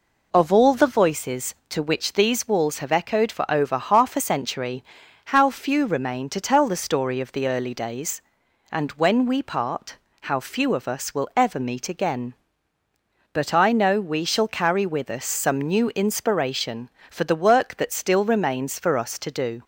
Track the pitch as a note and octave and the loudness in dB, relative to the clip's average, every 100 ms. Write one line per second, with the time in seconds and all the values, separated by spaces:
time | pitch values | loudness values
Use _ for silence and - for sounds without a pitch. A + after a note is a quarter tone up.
0 | _ _ _ F3 D#3 G3+ C4 B3+ C#4+ A#3 | _ _ _ 2 4 6 6 4 2 4
1 | F3+ D3+ - B2+ - - _ D#3+ D3+ D#3 | 2 2 -8 -8 -8 -12 _ -6 -2 -2
2 | - - G#3+ A#3+ - G3 D3+ - C3+ D#3+ | 0 2 2 0 0 0 0 -2 -2 -2
3 | - G#3+ A3+ - - D3+ C#3 B2+ - G#3+ | 0 -2 -2 -2 0 0 0 -2 4 4
4 | B3 C#4+ - D#3 B2+ - B2 B2+ - - | 4 -2 -2 -2 -2 -6 -6 -8 -12 -20
5 | - _ - C#4 C#4 - - C#4+ C4+ D3 | -20 _ 0 2 2 0 -2 0 0 0
6 | C3 B2+ C3+ F#3+ - C4+ C#4 F3+ - C#3+ | -2 -4 -6 -8 2 4 4 -2 -2 -2
7 | C3 B2+ C3 C#3+ C3+ B2+ B2 A#2+ A#2 A#2+ | 0 -2 -4 -2 -2 -2 -4 -6 -8 -6
8 | D#3 - _ _ _ _ _ D3+ D3 - | -8 -10 _ _ _ _ _ -4 -4 0
9 | E3 A#3 B3 C4 - C#3 A#2+ D#3+ - - | 2 4 2 -2 -2 -4 -4 -6 -10 -20
10 | _ _ - C#3 - - C#4 D#3 A#2 C3 | _ _ -4 -4 -4 -4 -2 -2 -4 -6
11 | - C#3 C#3 - B3 D3 B2 B2 - E3+ | -6 -4 0 2 2 0 -4 -6 -8 -4
12 | F#3 B2+ B2 B2 _ _ _ _ _ _ | -4 -4 -8 -12 _ _ _ _ _ _
13 | _ _ _ - - E3 G3+ A#3 G3 G#3 | _ _ _ -4 2 4 4 4 2 2
14 | F3+ D#3 E3 - A3 - E3+ F#3+ G3 D3+ | 0 -4 -2 0 -2 0 0 2 0 -4
15 | B2+ A#2+ - - D3+ C#3 D3 G3 A#3 - | -4 -8 -6 -2 0 0 0 0 0 0
16 | G#3 - - F#3 C3 C3+ - A2+ B2 _ | -2 0 -2 0 -2 -4 -6 -8 -12 _
17 | - - E3 E3 G3 B3+ - - - - | -20 -6 -2 2 4 4 2 -6 -6 -4
18 | - F#3 G#3 A3+ D#3 B2+ C3+ - F#3 C3 | 2 2 4 2 0 -2 -6 -2 0 0
19 | A#2 - D3 D3 B2 A#2 | -2 -8 -8 -4 -4 -6